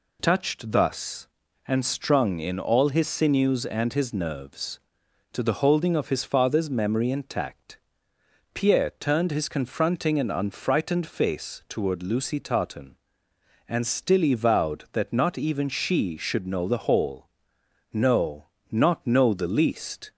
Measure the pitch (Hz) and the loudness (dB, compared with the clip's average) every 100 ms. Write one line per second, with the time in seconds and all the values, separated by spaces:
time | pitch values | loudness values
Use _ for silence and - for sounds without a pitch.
0 | _ _ - 190 - - 113 107 85 - | _ _ 0 0 -2 -8 0 2 2 0
1 | - - - _ _ _ - 131 123 - | -12 -12 -16 _ _ _ -4 -2 -2 -6
2 | - 143 110 85 80 92 - 117 143 143 | 2 2 4 0 -2 -4 2 2 4 0
3 | 156 - 156 139 135 131 123 107 117 143 | -2 0 2 4 2 0 -2 -2 0 -2
4 | 127 101 82 71 69 - - - _ _ | -2 -2 -2 -4 -10 -12 -12 -12 _ _
5 | _ _ _ - 117 101 139 156 175 165 | _ _ _ -2 -2 2 4 4 2 0
6 | - 131 - 135 127 151 160 123 104 110 | -2 -4 0 2 4 2 0 0 0 2
7 | 120 139 - - 69 - - - _ _ | 0 -2 -4 -6 -6 -10 -20 -20 _ _
8 | _ _ _ _ _ - 202 160 78 _ | _ _ _ _ _ 0 2 4 2 _
9 | - 151 175 147 - 143 123 - 165 180 | 0 0 2 -2 -2 -4 -4 0 0 2
10 | 156 151 117 80 101 - - 139 - 175 | 0 0 0 0 -2 -2 0 0 0 -4
11 | 156 - 110 76 - - _ - 98 90 | -4 -2 -2 -2 -10 -16 _ -4 -2 -2
12 | 90 120 - 147 - 117 90 82 69 - | -2 -2 -2 -8 -2 -2 -2 -8 -16 -20
13 | _ _ _ _ _ _ - 117 120 - | _ _ _ _ _ _ -6 -4 -2 -6
14 | - 185 156 120 113 104 80 76 - 113 | 0 2 2 2 4 2 0 -4 -6 -4
15 | 101 117 160 - 151 143 139 - - 175 | -2 0 0 -2 -4 -2 -4 -4 -2 0
16 | 98 80 - 110 92 95 90 117 - 113 | 0 -4 -4 -4 -2 -2 0 0 2 2
17 | 76 67 _ _ _ _ _ _ _ 110 | 2 -6 _ _ _ _ _ _ _ 0
18 | 127 117 82 73 _ _ _ 107 156 170 | 2 4 0 -6 _ _ _ 2 2 2
19 | - 127 123 92 87 113 156 - - - | 0 4 4 2 0 2 0 -2 -14 -14
20 | - | -16